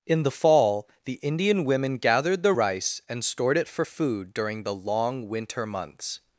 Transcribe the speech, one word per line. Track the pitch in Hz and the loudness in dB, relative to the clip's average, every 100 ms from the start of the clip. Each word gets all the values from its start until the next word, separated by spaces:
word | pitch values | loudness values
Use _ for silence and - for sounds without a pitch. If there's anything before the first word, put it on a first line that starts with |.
In | - 160 | 0 2
the | 139 | 2
fall | - 165 156 107 104 - _ | 2 6 6 6 0 -8 _
the | - 127 | -10 -6
Indian | 147 160 196 202 | -4 0 2 2
women | 135 135 135 127 | 2 0 0 0
gathered | 123 120 156 185 | 2 2 2 0
the | 202 | 2
rice | 180 104 95 - - _ | 2 2 0 -4 -8 _
and | 120 | -4
stored | - - 127 156 | -4 0 2 2
it | 156 | 0
for | - | -4
food | 160 - 151 104 95 | -6 -2 -2 -2 -4
during | 107 107 107 | -4 -4 -4
the | 101 | -6
long | 101 98 107 117 131 104 | -6 -2 0 0 -4 -6
winter | 113 113 - | -6 -6 -6
months. | 107 98 78 69 - - _ | -4 -6 -8 -10 -12 -12 _